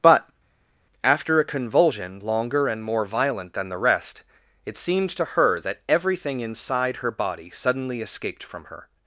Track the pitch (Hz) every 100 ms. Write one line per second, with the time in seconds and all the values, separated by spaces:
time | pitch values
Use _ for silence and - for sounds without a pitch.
0 | 165 147 - _ _ _ _ _ _ _
1 | 123 143 - 160 147 143 120 135 170 110
2 | 92 98 104 110 117 143 135 110 110 113
3 | 104 110 139 110 90 101 95 92 123 92
4 | - - _ _ _ _ - - - 185
5 | 190 - 160 - 131 87 95 104 - 160
6 | 180 185 147 131 113 110 - 127 127 123
7 | 123 107 101 85 87 - 127 131 131 123
8 | 107 - 101 90 - 87 78 82 - _